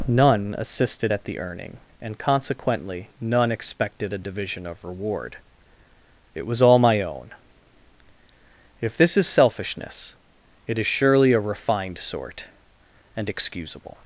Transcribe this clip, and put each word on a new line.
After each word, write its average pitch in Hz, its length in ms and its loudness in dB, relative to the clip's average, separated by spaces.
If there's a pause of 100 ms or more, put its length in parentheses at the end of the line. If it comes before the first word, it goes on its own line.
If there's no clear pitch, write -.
None 117 500 4
assisted - 560 -2
at 104 140 -2
the 98 140 -8
earning, 90 400 -12 (220)
and 110 160 -10
consequently 107 920 -2 (120)
none 117 300 2
expected 104 640 -4
a 98 60 -6
division 95 460 -8
of 85 200 -12
reward. 90 520 -6 (960)
It 78 120 -8
was 117 160 0
all 123 160 8
my 113 220 4
own. 73 320 -8 (1500)
If 113 160 -4
this 170 200 4
is 190 100 4
selfishness, - 880 0 (520)
it 113 100 -2
is 110 80 -2
surely 135 480 4
a 113 60 4
refined 101 600 -2
sort, - 460 -8 (720)
and 107 140 -4
excusable. - 680 -6 (100)